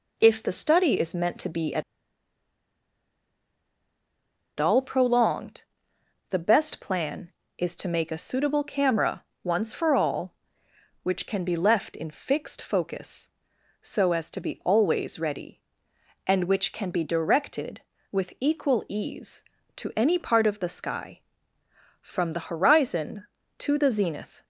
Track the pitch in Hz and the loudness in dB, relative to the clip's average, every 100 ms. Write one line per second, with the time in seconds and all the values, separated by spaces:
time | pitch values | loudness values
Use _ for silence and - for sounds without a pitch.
0 | _ _ 226 220 - 180 - 330 359 185 | _ _ 6 6 -2 0 4 4 4 2
1 | 170 170 175 - 175 170 160 147 - _ | 0 0 -2 -2 -4 -2 -2 -2 -6 _
2 | _ _ _ _ _ _ _ _ _ _ | _ _ _ _ _ _ _ _ _ _
3 | _ _ _ _ _ _ _ _ _ _ | _ _ _ _ _ _ _ _ _ _
4 | _ _ _ _ _ - 156 233 262 262 | _ _ _ _ _ -2 2 2 2 0
5 | 247 240 208 - - - _ _ _ _ | 2 4 2 0 -10 -18 _ _ _ _
6 | _ _ _ 185 165 254 - - - 180 | _ _ _ -2 4 4 4 -4 -4 -2
7 | 151 - 175 _ _ - 175 - 180 170 | -2 -6 -12 _ _ -4 -4 -2 -2 -2
8 | 165 160 - 254 285 294 285 - 277 220 | -2 -6 -4 -2 0 -2 -2 0 0 2
9 | 127 - _ _ 175 175 220 - 320 254 | 0 -2 _ _ -4 -2 -2 -2 2 2
10 | 156 - 180 _ _ _ _ _ _ _ | 2 -2 -8 _ _ _ _ _ _ _
11 | 180 180 - 202 175 170 190 214 - - | -4 -4 -4 -4 -2 0 2 2 -2 -10
12 | 160 - - 294 - - - 190 160 - | -10 -10 -2 -2 0 -10 -2 -2 -2 -8
13 | - - - _ _ _ _ _ - - | -8 -8 -10 _ _ _ _ _ -4 0
14 | 185 170 156 - 180 - - 208 190 131 | 2 0 -4 -6 -6 -4 2 2 4 0
15 | - - 160 - - - _ _ _ _ | -2 -4 -4 -6 -12 -18 _ _ _ _
16 | _ _ - 196 175 196 - - 185 170 | _ _ 0 0 2 0 0 -4 -4 -4
17 | 156 165 160 269 - - - - _ _ | -2 -2 2 0 0 -8 -8 -10 _ _
18 | _ 190 185 - 277 320 294 240 - 208 | _ -4 -4 -2 -2 0 0 0 0 -6
19 | 185 - - - _ _ _ - - - | -4 -6 -8 -10 _ _ _ -10 -6 0
20 | 262 349 - 226 214 208 175 - - 110 | 2 0 2 2 2 0 -2 -2 -4 -8
21 | - - _ _ _ _ _ _ _ _ | -10 -18 _ _ _ _ _ _ _ _
22 | - - 170 156 - 160 190 311 269 165 | -8 -2 -2 -2 -6 0 4 4 4 0
23 | 151 202 - _ _ _ - 285 285 214 | -4 -10 -16 _ _ _ -2 2 2 2
24 | 185 147 101 - | 0 -2 -12 -18